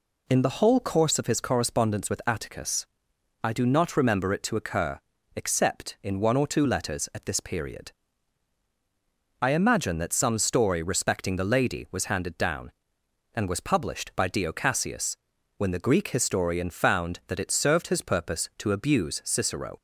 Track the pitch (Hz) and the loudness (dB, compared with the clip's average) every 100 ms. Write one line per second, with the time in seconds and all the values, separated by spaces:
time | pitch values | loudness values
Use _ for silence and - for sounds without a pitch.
0 | _ _ _ 131 131 - 214 254 - 165 | _ _ _ 2 2 4 4 4 2 2
1 | 156 - 123 113 - 123 120 - 113 104 | 2 2 0 -2 2 0 2 2 2 0
2 | - 101 - 110 - - - - - _ | -2 -2 -2 -2 -6 -10 -6 -6 -6 _
3 | _ _ _ _ 113 113 123 143 170 - | _ _ _ _ -4 0 2 2 2 2
4 | 123 101 95 101 - 110 - 104 80 71 | 2 2 2 -2 -2 -6 -2 -2 -2 -4
5 | _ _ _ - - - 160 - - - | _ _ _ -10 -4 0 0 0 -14 -10
6 | 98 98 110 131 143 - 143 87 - 73 | -6 0 2 2 2 2 2 0 -2 -6
7 | - - - 98 - 92 69 57 - _ | -6 -8 -6 -6 -4 -6 -6 -10 -16 _
8 | _ _ _ _ _ _ _ _ _ _ | _ _ _ _ _ _ _ _ _ _
9 | _ _ _ _ 127 151 208 226 107 82 | _ _ _ _ 0 4 4 2 0 -2
10 | 85 - 127 110 - 135 104 87 82 92 | -2 0 0 0 2 2 2 2 0 0
11 | - 101 - 92 95 127 123 62 - 92 | 0 -2 -2 -2 2 2 2 -2 -8 -6
12 | - 98 87 - 95 71 62 _ _ _ | -2 -2 -4 -2 -2 -2 -10 _ _ _
13 | _ _ _ - 95 90 - 190 107 - | _ _ _ -4 -2 -4 0 0 0 -8
14 | - - 92 107 82 - 139 127 - 58 | -8 -2 0 0 -2 0 -2 0 -6 -6
15 | - - _ _ _ _ 98 87 - 175 | -6 -8 _ _ _ _ -2 0 2 2
16 | - 131 - 98 87 87 87 - 127 95 | 2 -2 0 0 0 0 -4 0 2 2
17 | 85 87 - 95 - - 143 165 - 175 | -2 -8 -6 -6 -2 0 2 2 0 -6
18 | - 92 - 85 - - 107 101 143 139 | 0 -2 0 -6 -6 -4 -2 0 2 2
19 | 76 - - - 110 76 60 50 | 0 -6 -4 -2 -2 -4 -8 -10